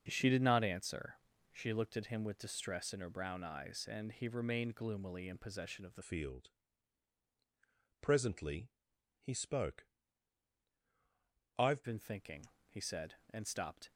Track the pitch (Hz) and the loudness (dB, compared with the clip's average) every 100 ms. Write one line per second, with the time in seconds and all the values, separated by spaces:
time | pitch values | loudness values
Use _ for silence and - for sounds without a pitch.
0 | - - 131 127 131 120 107 90 - - | -4 4 6 8 8 8 6 0 -4 -6
1 | - - _ _ _ - 117 110 110 113 | -8 -12 _ _ _ -4 0 2 2 0
2 | 101 113 107 101 - - - 98 - 98 | -2 -2 -2 -4 -6 -6 -4 -4 -4 -6
3 | 90 92 92 92 85 73 69 - - 107 | -6 -4 -4 -2 -4 -6 -6 -6 -6 -4
4 | 107 - 120 120 117 117 117 110 113 104 | -6 -4 -2 0 2 2 0 -2 -2 -2
5 | 95 90 92 90 110 98 87 - 92 - | -4 -4 -6 -6 -6 -6 -6 -8 -10 -12
6 | - 85 71 65 - _ _ _ _ _ | -4 -2 -2 -6 -16 _ _ _ _ _
7 | _ _ _ _ _ _ _ _ _ _ | _ _ _ _ _ _ _ _ _ _
8 | - 143 120 90 73 76 117 _ _ _ | 6 6 6 0 -2 -2 -6 _ _ _
9 | _ _ - 127 - 139 85 - - _ | _ _ -6 -4 -2 0 0 -4 -20 _
10 | _ _ _ _ _ _ _ _ _ _ | _ _ _ _ _ _ _ _ _ _
11 | _ _ _ _ _ - 127 147 - 110 | _ _ _ _ _ 4 4 4 -2 -6
12 | - 101 - 76 - _ _ 104 - 90 | -6 -8 -8 -12 -14 _ _ -8 -6 -4
13 | 80 - - 110 107 - 82 - - | -6 -12 -12 -8 -4 -4 -4 -6 -18